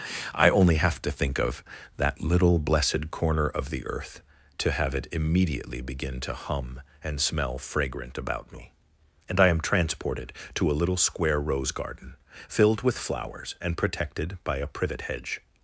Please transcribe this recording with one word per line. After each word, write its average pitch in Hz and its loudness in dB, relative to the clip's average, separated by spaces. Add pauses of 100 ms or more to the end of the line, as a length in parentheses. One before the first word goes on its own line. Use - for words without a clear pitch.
(320)
I 85 6
only 85 6
have 78 2
to 69 -2
think 67 0
of 60 0 (360)
that 69 0
little 87 6
blessed 76 0
corner 78 0
of 69 -4
the 64 -4
earth - -8 (360)
to - 0
have 69 -2
it 67 -4
immediately 78 2
begin 65 -6
to 62 -6
hum 65 -6 (240)
and 76 -4
smell 67 -2
fragrant 64 -4
about 64 -6
me, 62 -16 (560)
and 95 4
I 92 8
am 82 4
transported - -2 (220)
to 85 2
a 73 2
little 87 2
square 78 2
rose 67 -2
garden, - -10 (320)
filled 107 4
with 123 2
flowers - -6
and 85 -2
protected 90 -4
by 67 -2
a 69 -4
privet 69 -4
hedge. 62 -8 (220)